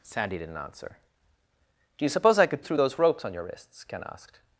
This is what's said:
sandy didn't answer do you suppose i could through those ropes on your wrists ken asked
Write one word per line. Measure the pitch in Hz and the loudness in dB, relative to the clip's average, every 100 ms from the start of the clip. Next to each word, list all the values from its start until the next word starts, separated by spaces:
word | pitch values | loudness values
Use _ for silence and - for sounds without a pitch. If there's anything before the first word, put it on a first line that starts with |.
sandy | - 117 104 92 | -8 -6 -4 -6
didn't | 80 78 | -8 -10
answer | 71 - - - _ _ _ _ _ _ _ _ _ _ | -12 -12 -16 -16 _ _ _ _ _ _ _ _ _ _
do | |
you | 143 | -2
suppose | 185 220 208 | 4 6 6
i | 170 | 4
could | 143 | 2
through | - 151 | -2 0
those | 135 - | 0 4
ropes | 165 147 | 2 2
on | 107 | -6
your | 87 | -8
wrists | 87 - - - | -10 -14 -20 -20
ken | - 95 - | -14 -12 -12
asked | - - _ _ | -16 -20 _ _